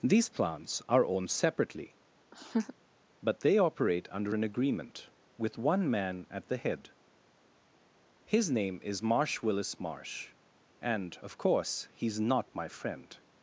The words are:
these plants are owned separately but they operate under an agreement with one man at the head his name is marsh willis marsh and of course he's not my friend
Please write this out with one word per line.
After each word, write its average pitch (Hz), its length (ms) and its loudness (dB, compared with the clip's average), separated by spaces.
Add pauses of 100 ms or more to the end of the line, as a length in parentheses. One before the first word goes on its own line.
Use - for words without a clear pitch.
these 208 260 4
plants 82 600 -2
are 123 160 6
owned 92 240 -2
separately - 640 -2 (1300)
but 110 200 -2
they 180 180 4
operate 107 520 2
under 104 240 -2
an 110 120 0
agreement 110 680 -2 (260)
with 110 220 -4
one 160 320 2
man 95 400 -2
at 98 160 -8
the - 100 -2
head 85 340 -4 (1300)
his 208 260 2
name 98 320 0
is 101 220 -4
marsh 120 400 2
willis 101 380 0
marsh - 540 -8 (460)
and 98 400 -2
of - 160 -14
course - 560 0
he's 107 260 -2
not 117 340 2
my 82 140 -6
friend - 520 -10 (240)